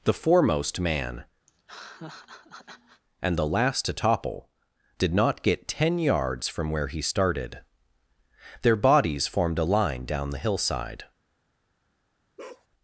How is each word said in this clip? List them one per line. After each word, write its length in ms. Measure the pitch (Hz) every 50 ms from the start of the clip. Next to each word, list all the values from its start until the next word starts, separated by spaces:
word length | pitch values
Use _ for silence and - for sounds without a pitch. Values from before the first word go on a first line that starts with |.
| _
The 100 | - 104
foremost 640 | - - 160 175 180 156 110 78 73 73 - - -
man, 460 | 90 85 78 71 64 60 62 58 - _ _ _ _ _ _ _ _ _ - - - - - - - 151 - - - - - - - - - - - - - - _ _ - _ _ _ _ _
and 160 | - 92 87
the 100 | 80 78
last 380 | 76 85 104 123 135 131 - -
to 60 | - 78
topple, 560 | - - 110 92 - - 64 50 50 - _ _ _ _ _ _ _ _ _ _ _
did 140 | 95 85 82
not 300 | 98 110 135 127 - -
get 240 | 107 87 - -
ten 320 | - - - 151 165 175 175
yards 480 | 165 143 98 73 67 65 65 64 -
from 240 | - - - 80 78
where 160 | 78 76 73
he 140 | 69 85 80
started. 580 | - - - - 95 92 82 69 62 57 - - - _ _ _ _ _ _ _ _ _ _ _ _ _ _ _ - - - -
Their 160 | - 120 113
bodies 500 | 107 107 127 143 151 110 87 73 69 -
formed 320 | - - 101 90 85 82 80
a 60 | 80
line 400 | 82 98 107 104 80 67 62 64
down 240 | 69 73 71 71 71
the 100 | 71 65
hillside. 680 | - 113 101 90 - - 73 62 58 55 55 - - _ _ _ _ _ _ _ _ _ _ _ _ _ _ _ _ _ _ _ _ _ _ _ _ _ _ - - - - _ _ _ _ _